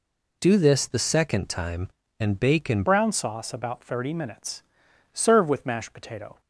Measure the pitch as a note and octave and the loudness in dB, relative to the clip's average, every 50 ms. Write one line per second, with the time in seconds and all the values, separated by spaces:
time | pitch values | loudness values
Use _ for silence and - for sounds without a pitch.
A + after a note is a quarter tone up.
0 | _ _ _ _ _ _ _ _ - E3+ G#3 G#3 D#3+ C#3+ C#3 C3+ - - - A#2+ | _ _ _ _ _ _ _ _ 2 4 4 6 6 4 4 4 0 -4 -4 -4
1 | - - - D#3 E3 - - G2+ E2+ - - - E2+ F2 F2 F2 F#2 - _ _ | -2 0 0 0 0 0 -2 -2 -2 -4 -6 -6 -6 -6 -6 -6 -8 -8 _ _
2 | _ _ _ _ A2+ G#2 G2+ G2 B2 C3 D3+ E3 - - A#2 G2+ F#2+ F#3 F#3+ G3+ | _ _ _ _ -2 -2 0 0 2 2 2 2 0 0 0 0 2 4 2 4
3 | A3 A3 - - - A2+ G#2+ A2+ - - - A#2 A#2 A#2 B2 - _ - C#3 B2 | 2 0 -2 -2 -4 -4 -8 -8 -10 -10 -10 -8 -8 -8 -8 -10 _ -6 -6 -4
4 | B2 C#3 D#3+ E3+ D#3 A2+ G2 _ - - - - _ _ _ _ _ _ _ _ | -4 -4 -6 -6 -8 -8 -10 _ -12 -12 -12 -12 _ _ _ _ _ _ _ _
5 | _ _ _ - - A3+ A3+ A3 F3+ D3 C#3 - _ C3+ A#2 A2+ G#2+ - _ - | _ _ _ -2 4 6 6 6 6 4 0 -2 _ -4 -6 -4 -6 -12 _ -18
6 | - - A#2 G2+ G#2 G#2+ - _ _ | -14 -14 -12 -12 -14 -16 -18 _ _